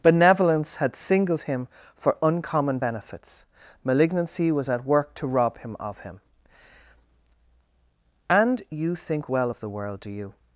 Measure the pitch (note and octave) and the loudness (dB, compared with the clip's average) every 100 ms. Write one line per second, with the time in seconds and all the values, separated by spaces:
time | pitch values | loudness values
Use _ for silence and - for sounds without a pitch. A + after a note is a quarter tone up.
0 | E3 E3+ F3 F#3+ F3+ D#3 D3+ - C3+ - | 6 8 6 6 4 2 -2 -2 -4 -2
1 | - F#3+ F#3+ D#3+ - B2+ B2 - - - | 0 2 2 -2 -2 -6 -6 -16 -20 -2
2 | D3 - D#3 E3+ - D#3 C#3+ C3 B2 A2+ | -2 2 0 0 -2 -2 0 -2 -4 -6
3 | - - - - - _ - _ C3+ C3 | -10 -16 -12 -14 -14 _ -20 _ 0 2
4 | E3 F3+ E3+ - E3 D3 C3+ B2 C3 D3 | 2 2 -4 0 0 0 -2 -4 2 2
5 | C#3+ - C#3 B2+ A#2 - A#2 G#2+ G#2 G2+ | 2 -8 -2 0 0 -2 -14 -10 -10 -10
6 | F#2+ F#2+ _ _ _ _ - - - _ | -16 -18 _ _ _ _ -20 -20 -20 _
7 | _ _ _ _ _ _ _ _ _ _ | _ _ _ _ _ _ _ _ _ _
8 | _ _ - F#3 A#3 B3+ - D#3 D#3+ F3 | _ _ 0 2 2 -2 -6 -6 -4 -4
9 | - D3+ D3 C3 B2 A#2 G#2+ G#2 G2+ G2 | -4 -6 -2 -2 -2 -4 -8 -8 -8 -10
10 | G#2+ G2+ G2 - _ | -10 -10 -12 -16 _